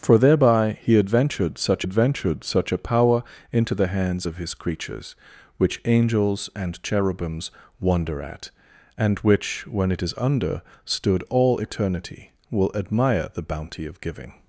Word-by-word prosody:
For 115 Hz, -, +7 dB
thereby 120 Hz, -6 st, +5 dB
He 115 Hz, -1 st, +5 dB
adventured 105 Hz, -, +1 dB
such -, -, +1 dB
adventured 100 Hz, -, 0 dB
such -, -, 0 dB
a -, -, +1 dB
power 120 Hz, 0 st, +3 dB, 0.3 s
into 115 Hz, -2 st, +1 dB
the 95 Hz, -1 st, +2 dB
hands 90 Hz, -1 st, -2 dB
of 85 Hz, -1 st, -5 dB
His 85 Hz, 0 st, -5 dB
creatures, 85 Hz, -2 st, -7 dB, 0.4 s
which -, -, +1 dB
Angels 115 Hz, -4 st, +2 dB
and 90 Hz, -4 st, -6 dB
Cherubims 90 Hz, -5 st, -2 dB, 0.3 s
wonder 85 Hz, -5 st, 0 dB
at, 70 Hz, -, -11 dB, 0.4 s
and 105 Hz, -2 st, +1 dB
which 105 Hz, -2 st, +1 dB
when 95 Hz, -2 st, -1 dB
it 90 Hz, -, -3 dB
is 85 Hz, -, -2 dB
under 130 Hz, +1 st, -1 dB, 0.2 s
stood 95 Hz, -3 st, 0 dB
all 125 Hz, -1 st, +4 dB
Eternity 100 Hz, -4 st, -5 dB, 0.2 s
will 95 Hz, 0 st, +1 dB
admire 110 Hz, +4 st, +1 dB
the -, -, -7 dB
bounty 80 Hz, 0 st, -8 dB
of -, -, -14 dB
giving. -, -, -10 dB
100 Hz, 150 wpm, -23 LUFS, 90-115 Hz, 0.4 s, For